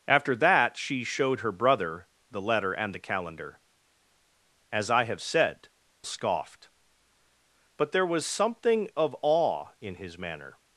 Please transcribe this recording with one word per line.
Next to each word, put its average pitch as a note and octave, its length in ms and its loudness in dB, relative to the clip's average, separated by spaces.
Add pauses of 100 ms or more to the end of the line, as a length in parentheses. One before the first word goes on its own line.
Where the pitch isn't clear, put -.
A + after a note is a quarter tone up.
After C#3 280 4
that C#3 420 4
she B2+ 260 -6
showed B2+ 380 0
her A2+ 100 -2
brother F#2 560 2 (220)
the G#2 120 -8
letter G2 320 0
and G2+ 200 -4
the F#2 60 -12
calendar. E2 600 -8 (1120)
As G#2+ 180 -2
I A#2+ 140 4
have A2 180 -4
said, B2 480 0 (340)
scoffed. - 680 -6 (1080)
But D3 140 0
there F#3 140 2
was E3 200 -2
something A3+ 720 0
of D#3 260 0
awe C#3+ 460 0 (140)
in G2 140 -10
his F2 220 -12
manner. D2+ 400 -10 (180)